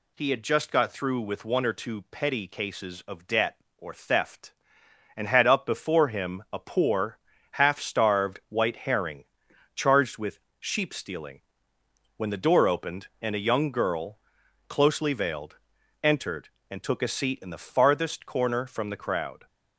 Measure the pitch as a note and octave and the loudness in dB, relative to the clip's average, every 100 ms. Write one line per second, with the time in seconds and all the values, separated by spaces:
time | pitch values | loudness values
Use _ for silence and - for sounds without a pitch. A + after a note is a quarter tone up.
0 | _ _ C#3+ C3 G#2+ D3+ - C3+ A2 - | _ _ -2 -2 2 0 2 2 2 -2
1 | C3+ B2+ G#2 G2+ A2+ B2+ B2 A2 B2 G#2+ | -2 -2 -2 -6 -2 0 0 -4 -8 -8
2 | - - C#3+ B2+ F#2 - G#2 - F#2 F2 | -10 -4 -4 -4 -8 -8 -8 -6 -10 -12
3 | - F2+ F2+ A2+ F#2 _ _ _ F2 - | -12 -14 -2 0 0 _ _ _ -14 -14
4 | - A#2+ - - - _ _ _ _ _ | 0 0 0 -10 -20 _ _ _ _ _
5 | _ - G#2 B2+ A#2+ C3+ - A2+ - E3 | _ -10 2 4 6 4 2 -4 2 4
6 | C#3+ G#2 F2+ F#2 - G2 - - D3 G2 | 4 0 -4 -6 -8 -10 -4 0 2 2
7 | G#2+ - _ _ _ - C#3+ C#3+ - - | 0 -6 _ _ _ 2 2 2 -4 2
8 | A2 G2+ G2 G2 _ G#2+ A2+ A#2 - A#2 | 4 4 0 -6 _ 0 0 -2 -2 -2
9 | E2+ C#2+ _ _ _ _ _ - C#3 C#3 | -2 -8 _ _ _ _ _ -2 4 4
10 | B2+ - G#2+ - _ _ - - - - | 4 -4 -8 -8 _ _ -6 -6 -6 -8
11 | - F2 D2 C2+ _ _ _ _ _ _ | -8 -10 -10 -16 _ _ _ _ _ _
12 | _ _ G#2+ G2+ D3 E3+ G#2 F2 F2 F#2 | _ _ -4 0 4 6 4 2 -4 -10
13 | - _ A2 G#2 G#2 B2+ D3+ B2 G2+ E2 | -14 _ -6 -2 2 2 0 0 0 -2
14 | F2 - _ _ _ _ _ - D3 - | -6 -12 _ _ _ _ _ 4 4 4
15 | D3+ B2 F#2 D#2 D2 - _ _ _ _ | -4 -2 -2 -4 -10 -18 _ _ _ _
16 | D3+ D3+ - D#2 - _ _ G2 - B2+ | 0 2 -2 -8 -10 _ _ -10 -4 -2
17 | B2 - C3 B2+ F#2+ F2 - - C3+ C#3+ | -2 -4 -6 -6 -10 -12 -4 4 4 4
18 | D#3+ - - C3 B2 A#2+ B2+ - G#2 G2+ | -2 -6 -6 -2 0 -2 -4 -6 -6 -6
19 | - F2+ D2 C2 _ _ _ | -4 -4 -4 -10 _ _ _